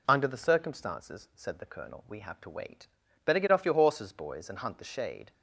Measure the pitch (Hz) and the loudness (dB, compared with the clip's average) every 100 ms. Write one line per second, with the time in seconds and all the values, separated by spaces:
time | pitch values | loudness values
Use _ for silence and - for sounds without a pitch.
0 | - 139 135 131 - 165 165 135 - 104 | 4 4 4 0 2 2 2 -8 -8 -10
1 | - 92 - _ - 80 - - 64 - | -10 -16 -16 _ -10 -10 -12 -12 -12 -14
2 | - 104 101 - - 82 - - - _ | -14 -14 -12 -14 -12 -12 -12 -16 -20 _
3 | _ _ - 170 196 190 175 156 156 143 | _ _ 2 2 4 4 4 6 6 4
4 | 101 - 73 69 85 101 120 87 - - | -12 -10 -10 -10 -10 -8 -8 -8 -10 -6
5 | 107 50 - _ | -6 -8 -18 _